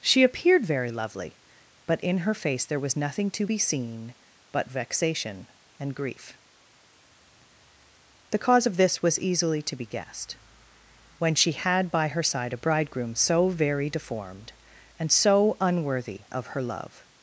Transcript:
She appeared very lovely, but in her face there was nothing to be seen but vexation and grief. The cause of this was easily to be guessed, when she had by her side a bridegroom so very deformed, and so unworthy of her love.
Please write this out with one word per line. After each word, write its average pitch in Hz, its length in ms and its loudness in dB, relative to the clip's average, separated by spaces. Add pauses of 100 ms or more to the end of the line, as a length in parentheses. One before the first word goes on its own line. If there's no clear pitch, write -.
She - 220 6
appeared 294 420 4
very 131 260 -2
lovely, 110 460 -6 (480)
but 165 180 0
in 180 160 2
her 185 140 0
face 139 320 -2
there 147 140 -2
was 135 160 -2
nothing 147 360 -2
to - 140 -2
be 208 140 -2
seen 117 580 -4 (360)
but 131 200 -2
vexation 117 760 -4 (320)
and 139 140 -6
grief. - 440 -10 (1900)
The 214 80 0
cause 247 260 4
of 190 120 0
this 185 260 4
was 170 160 2
easily 170 440 0
to - 120 -6
be 123 100 -8
guessed, - 520 -10 (840)
when 160 160 2
she - 160 2
had 180 400 0
by 156 160 2
her 156 160 -2
side 123 300 -2
a 120 40 -6
bridegroom 139 580 -2
so 175 340 2
very 147 400 0
deformed, 107 640 -8 (460)
and 160 120 -2
so 202 480 4
unworthy 139 600 0 (100)
of 127 160 -4
her 135 160 -4
love. - 420 -8 (180)